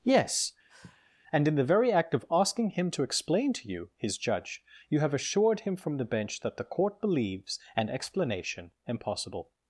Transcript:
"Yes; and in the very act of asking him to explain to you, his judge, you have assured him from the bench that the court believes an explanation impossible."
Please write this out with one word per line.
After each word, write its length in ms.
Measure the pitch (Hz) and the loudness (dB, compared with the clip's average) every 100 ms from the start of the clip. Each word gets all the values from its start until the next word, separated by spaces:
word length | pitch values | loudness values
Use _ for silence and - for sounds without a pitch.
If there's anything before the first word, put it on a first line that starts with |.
"Yes; 500 | 247 262 120 - - _ _ - - _ _ _ - | 6 4 4 -2 -2 _ _ -20 -20 _ _ _ -2
and 160 | 156 147 | 2 4
in 60 | 151 | 4
the 80 | |
very 260 | 131 196 247 | 4 4 4
act 240 | 175 160 | 2 2
of 100 | 135 - | -2 2
asking 400 | 165 196 - 220 | 2 2 0 -2
him 200 | 175 180 | 0 -2
to 100 | - | 0
explain 500 | 131 - - 180 277 | -2 -2 0 2 2
to 140 | 233 101 | -2 -4
you, 220 | 87 85 _ | -6 -6 _
his 200 | 113 - | -4 -2
judge, 440 | - 95 - - _ - _ | -2 -2 -2 -16 _ -20 _
you 120 | 147 | 0
have 140 | 147 | 2
assured 460 | 139 - 196 220 214 | 0 0 2 4 2
him 140 | 202 185 | -2 -4
from 200 | 160 143 | -4 -4
the 80 | |
bench 360 | 120 113 104 - | -2 -2 -2 -4
that 160 | 110 - | -6 -6
the 80 | |
court 360 | - - 202 202 | -6 -2 -2 0
believes 580 | 220 156 104 95 - - - | 0 0 0 -4 -8 -14 -4
an 140 | - 110 | -2 -2
explanation 840 | 127 - 190 151 95 - - 87 _ - | -4 -6 -4 -2 -2 -6 -10 -14 _ -8
impossible." 640 | 117 - 101 - 95 - _ | -6 -4 -6 -6 -10 -12 _